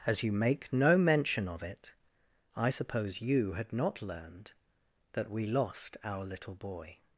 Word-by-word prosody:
As 115 -2 +3
you 110 - +1
make 115 +8 +1
no 145 +7 +7
mention 150 - +4
of 85 -2 -9
it, - - -11 0.6
I 115 +3 +2
suppose 105 -7 -2
you 120 -5 +1
had 115 -1 -7
not 120 - -1
learned 90 0 -11 0.6
that - - -3
we 110 +1 -3
lost 120 -2 -1
our 95 -2 -5
little 95 0 -10
boy. 90 -3 -11
110 Hz, 160 wpm, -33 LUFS, 95-125 Hz, 0.6 s, no